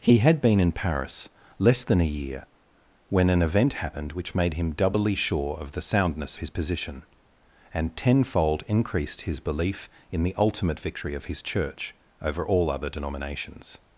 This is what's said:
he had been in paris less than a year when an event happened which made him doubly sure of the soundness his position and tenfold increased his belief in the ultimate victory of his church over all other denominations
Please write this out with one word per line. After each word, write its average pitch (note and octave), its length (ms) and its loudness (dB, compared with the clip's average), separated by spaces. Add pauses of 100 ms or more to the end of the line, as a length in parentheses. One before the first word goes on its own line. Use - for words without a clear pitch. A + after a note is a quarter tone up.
he A#2+ 140 8
had C#3+ 240 6
been G#2+ 180 6
in F2 120 4
paris C#2+ 580 -4 (300)
less A#2 240 4
than F#2+ 180 4
a D#2 140 0
year C2+ 320 -8 (600)
when F#2 200 4
an F2+ 140 4
event G2+ 300 2
happened D2 400 -8
which F2 200 -8
made F2 220 0
him E2 180 -2
doubly G2+ 400 0
sure D2+ 460 -2
of D2 140 -12
the - 140 -6
soundness D#2+ 520 0
his D2+ 100 -6
position E2 600 -6 (680)
and D#2+ 240 -2
tenfold F#2 680 2
increased G#2 560 -2
his D2+ 160 -4
belief E2 500 -4 (220)
in E2+ 120 -2
the F2+ 140 0
ultimate G2+ 420 0
victory - 360 -6
of C#2 100 -8
his - 160 -6
church - 540 -4 (260)
over D2+ 240 -2
all F2+ 240 2
other C#2+ 220 -4
denominations C#2+ 880 -8 (180)